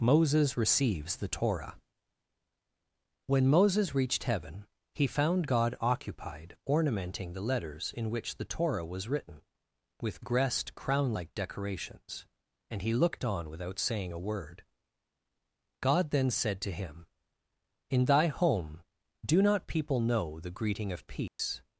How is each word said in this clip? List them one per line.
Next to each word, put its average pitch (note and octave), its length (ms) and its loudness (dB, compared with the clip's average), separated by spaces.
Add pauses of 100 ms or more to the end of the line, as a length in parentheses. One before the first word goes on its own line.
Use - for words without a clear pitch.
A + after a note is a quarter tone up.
MOSES D3 540 4
RECEIVES G#2 600 0
THE G2+ 100 -4
TORAH - 480 -2 (1500)
When C3+ 180 4
Moses F3+ 480 4
reached C3+ 300 0
heaven, F#2+ 420 -4 (300)
he C#3+ 100 2
found D#3 420 0
God A#2+ 360 2
occupied F2+ 760 -4 (100)
ornamenting G2+ 680 0
the F#2+ 100 -6
letters F2+ 540 -4
in A2+ 120 -2
which A2+ 280 -4
the G#2 80 -4
Torah A#2+ 400 -2
was F#2 240 -6
written, B2+ 320 -4 (600)
with A2+ 200 -4
gressed A#2+ 520 0
crown C#3 400 0
like F2+ 220 -4
decorations, - 960 -6 (420)
and G2+ 140 -4
he A2+ 100 2
looked C#3 320 2
on F2+ 240 0
without F2 300 -6
saying F#2+ 340 -2
a E2+ 80 -6
word. F2+ 460 -6 (1120)
God D3+ 300 2
then C3+ 200 2
said G2+ 340 -2
to F#2 120 -4
him: E2+ 300 -8 (840)
"In B2+ 140 4
thy C#3+ 240 4
home, F#2+ 560 0 (400)
do F3+ 180 4
not G3+ 240 2
people C#3+ 360 0
know F2+ 400 0
the F2+ 100 -6
greeting G#2 400 -2
of - 160 -6
peace?" - 540 -6 (180)